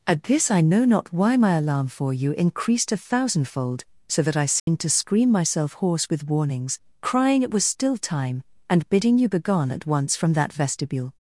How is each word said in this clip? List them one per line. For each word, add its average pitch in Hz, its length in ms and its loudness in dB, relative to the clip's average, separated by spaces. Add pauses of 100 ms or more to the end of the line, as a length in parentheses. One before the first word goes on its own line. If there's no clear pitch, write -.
At 165 160 0
this 294 260 0
I 185 120 4
know 175 220 4
not 233 300 2
why 208 240 2
my 202 200 4
alarm 143 300 -2
for 135 240 -4
you 131 200 -2
increased 175 600 0
a 208 60 -2
thousandfold, 139 880 -4 (240)
so - 140 0
that 147 120 0
I 147 120 0
seemed - 320 0
to 160 100 -4
scream 233 420 2
myself 165 420 0
hoarse 170 360 -2
with 147 180 -4
warnings, 143 520 -2 (220)
crying 262 420 2
it 240 80 -4
was 208 140 0
still 262 320 0
time, 131 440 -4 (260)
and 175 220 2
bidding 233 300 4
you 247 100 2
begone 170 420 0
at - 140 -8
once 143 300 0
from 165 180 0
that 151 180 0
vestibule. 139 640 -4 (160)